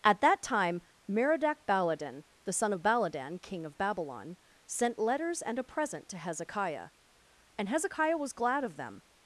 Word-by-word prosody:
"At 210 Hz, -1 st, +7 dB
that 315 Hz, +7 st, +7 dB
time 180 Hz, -8 st, +1 dB, 0.3 s
Merodach 300 Hz, +8 st, +2 dB
Baladan, 155 Hz, -8 st, +1 dB, 0.2 s
the 195 Hz, -, -3 dB
son 210 Hz, +3 st, +3 dB
of 190 Hz, -, -4 dB
Baladan, 175 Hz, -, +1 dB
king 185 Hz, -3 st, -9 dB
of 150 Hz, -1 st, -12 dB
Babylon, 180 Hz, -5 st, -3 dB, 0.3 s
sent 240 Hz, -1 st, 0 dB
letters 300 Hz, +10 st, +1 dB
and 225 Hz, +4 st, -3 dB
a -, -, -1 dB
present 300 Hz, +3 st, -4 dB
to 190 Hz, -, -8 dB
Hezekiah... 170 Hz, +4 st, -4 dB, 0.7 s
And 210 Hz, -2 st, -2 dB
Hezekiah 320 Hz, +1 st, +2 dB
was 280 Hz, -5 st, -4 dB
glad 250 Hz, +4 st, +1 dB
of 190 Hz, -, -5 dB
them." 100 Hz, -9 st, -11 dB
210 Hz, 160 wpm, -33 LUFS, 175-270 Hz, 0.7 s, At